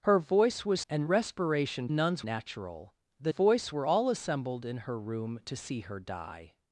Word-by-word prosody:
Her 205 -1 +7
voice 200 +9 +3
was 195 -4 +2
and 150 0 -1
respiration 155 - +1
nuns 160 +1 +1
natural, 110 -7 -8 0.3
the 160 +3 0
voice 200 +4 +4
were 145 -3 -3
all 235 +4 +4
assembled 135 - -2
in 120 +1 -6
her 120 -1 -6
room 115 +1 -6
to 135 - -7
see 130 -1 -6
her 100 -2 -10
die. 85 -3 -11
140 Hz, 170 wpm, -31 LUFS, 115-180 Hz, 0.3 s, Her